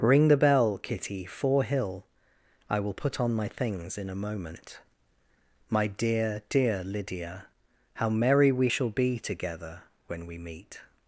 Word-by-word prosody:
Ring 140 +7 +7
the 150 - +8
bell, 130 -8 +5
Kitty, 100 -4 -6
for 135 +7 +1
Hill. 100 -10 -3 0.6
I 105 - +2
will 100 -1 -4
put 140 +4 -4
on 120 -2 +1
my 110 -1 -1
things 100 -7 -5
in 95 -1 -6
a 95 - -7
moment. 100 -5 -8 0.9
My 110 -1 +2
dear, 110 +1 -1
dear 115 -9 +2
Lydia! 95 -1 -7 0.5
How 115 - -1
merry 135 +6 +5
we 130 -1 +2
shall 120 0 0
be 125 +1 0
together 85 -4 -7 0.2
when 85 0 -8
we 85 0 -11
meet!" 85 +2 -13
105 Hz, 150 wpm, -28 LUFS, 95-125 Hz, 0.9 s, the